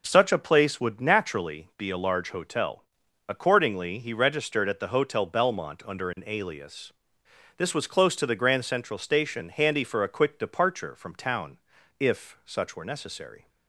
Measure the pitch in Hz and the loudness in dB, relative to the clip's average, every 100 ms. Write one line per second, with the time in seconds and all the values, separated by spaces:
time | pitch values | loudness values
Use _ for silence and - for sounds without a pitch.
0 | - 185 196 - - 151 147 - 117 107 | 6 6 6 0 4 6 6 2 -4 -2
1 | 135 208 - 107 85 76 80 - 101 92 | 2 2 2 -4 -4 -8 -16 -10 -6 -2
2 | 92 90 90 92 80 120 85 50 _ _ | 0 -2 -4 -10 -6 -4 -4 -6 _ _
3 | _ _ - 101 - 202 147 95 87 101 | _ _ -12 -2 4 6 4 -2 -6 -8
4 | 117 110 131 151 - 110 101 98 95 127 | -8 0 0 0 -4 -2 0 -2 -2 -2
5 | 135 117 92 113 127 101 76 73 - 95 | 0 -2 -2 0 0 0 -8 -12 -12 -6
6 | 92 87 101 107 92 76 71 - - _ | -6 -6 -8 -8 -6 -10 -14 -16 -18 _
7 | _ _ _ - - _ 180 151 - - | _ _ _ -20 -20 _ 0 0 0 4
8 | 185 - 139 110 123 131 123 127 - 123 | 4 4 -2 2 2 2 0 -4 -4 -10
9 | - 147 151 - 85 117 151 147 135 113 | 0 0 2 -6 -10 0 2 2 -2 0
10 | 98 - 147 _ 107 - 185 180 73 60 | 0 2 0 _ -6 0 0 0 -12 -12
11 | 90 87 131 117 90 - _ _ _ _ | -16 -8 -4 -4 -6 -14 _ _ _ _
12 | 131 104 - - - - 90 - 85 143 | 0 0 -6 -20 -8 -4 -4 -6 -10 -10
13 | - - 65 52 _ _ | -10 -12 -14 -16 _ _